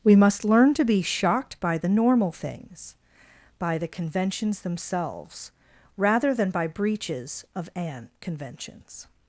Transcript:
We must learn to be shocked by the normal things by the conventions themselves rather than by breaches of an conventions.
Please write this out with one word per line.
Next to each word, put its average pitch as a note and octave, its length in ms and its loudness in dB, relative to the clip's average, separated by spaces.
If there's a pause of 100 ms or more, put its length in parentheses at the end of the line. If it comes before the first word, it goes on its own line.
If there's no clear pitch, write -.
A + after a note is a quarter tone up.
We G#3 120 8
must G3+ 280 6
learn A#3 320 6
to D4 100 2
be G#3+ 160 2
shocked - 580 -2
by E3+ 180 -2
the E3+ 120 -2
normal A3+ 420 2
things - 640 -14 (640)
by E3+ 200 -4
the D#3+ 100 -4
conventions F#3+ 720 -4
themselves E3+ 920 -8 (460)
rather A#3 360 2
than G3+ 160 0
by E3+ 160 -2
breaches E3 800 -6 (100)
of E3 220 -8
an C#3+ 320 -8 (140)
conventions. - 840 -12 (240)